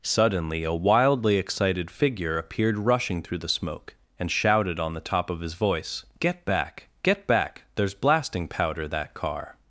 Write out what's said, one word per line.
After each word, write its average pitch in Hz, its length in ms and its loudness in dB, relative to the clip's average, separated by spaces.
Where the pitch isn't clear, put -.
Suddenly 85 600 0
a 80 100 0
wildly 110 640 4
excited 92 540 0
figure 90 460 -2
appeared 107 400 0
rushing 107 440 0
through 87 160 -6
the 80 100 -8
smoke, - 480 -6
and 90 140 -4
shouted 104 480 2
on 80 140 -2
the 80 80 -6
top 90 280 -2
of 85 120 -4
his 82 120 -6
voice, 87 520 -2
"Get 180 240 -2
back! 82 440 -2
Get 196 240 0
back! 95 360 0
There's 101 180 0
blasting 135 540 0
powder 80 400 -2
that 76 260 -6
car!" 73 440 -6